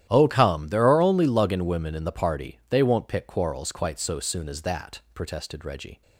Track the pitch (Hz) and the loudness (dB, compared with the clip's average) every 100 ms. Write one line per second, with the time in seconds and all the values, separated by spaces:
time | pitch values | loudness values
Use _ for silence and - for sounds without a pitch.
0 | _ 117 151 - 113 78 78 107 120 156 | _ 4 4 6 4 4 -4 2 4 6
1 | 185 190 156 113 98 92 87 85 80 78 | 4 2 2 4 2 0 -2 -2 -4 -4
2 | 80 - 87 73 67 - _ 127 131 117 | -6 -2 -2 -2 -8 -16 _ 2 4 2
3 | - 95 - - 85 67 71 - 85 80 | 0 -6 -4 -2 -2 -4 -8 -4 -6 -4
4 | - 76 - 90 76 73 90 80 - - | -6 -6 -4 -6 -8 -6 -6 -6 -8 -18
5 | _ - 87 78 - 78 78 69 - - | _ -10 -8 -8 -10 -12 -10 -10 -14 -18
6 | _ | _